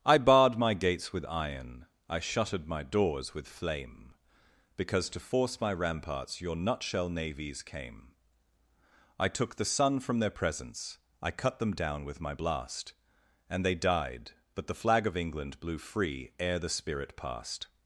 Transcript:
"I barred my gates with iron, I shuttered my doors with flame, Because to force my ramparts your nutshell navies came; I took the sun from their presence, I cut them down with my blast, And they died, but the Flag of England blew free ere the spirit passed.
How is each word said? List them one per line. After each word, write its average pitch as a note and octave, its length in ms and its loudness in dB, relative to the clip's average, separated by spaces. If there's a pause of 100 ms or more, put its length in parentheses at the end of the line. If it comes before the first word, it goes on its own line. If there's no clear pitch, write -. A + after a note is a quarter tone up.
"I D3+ 140 8
barred C3 400 8
my A#2 160 6
gates F2+ 400 2
with F2+ 120 -2
iron, C2 600 -4 (240)
I E2 100 0
shuttered F#2+ 480 -2
my D#2 140 -2
doors C#2+ 540 2
with D2 120 -6
flame, C2+ 680 -6 (600)
Because F#2 360 0
to - 80 -8
force B2+ 420 0
my G#2+ 100 2
ramparts D#2+ 720 -2
your E2+ 140 -2
nutshell F#2 520 0
navies D#2 540 -4
came; A#1+ 540 -14 (1040)
I F#2+ 80 4
took A#2 300 -2
the G#2+ 80 -2
sun C#3 340 2
from B2 180 -2
their G#2+ 160 2
presence, - 680 -4 (220)
I F2 100 -2
cut - 280 -2
them G#2+ 140 0
down D2 320 -4
with D2 160 -8
my D2 120 -4
blast, D2 600 -4 (560)
And F#2 160 -2
they F#2 80 4
died, D#2 600 0 (200)
but - 140 -8
the - 100 -4
Flag A2+ 300 4
of F2+ 100 -2
England D2+ 420 -4
blew E2 200 -6
free D2 600 -4
ere F2+ 200 0
the E2 100 -4
spirit - 480 -6
passed. - 480 -8 (200)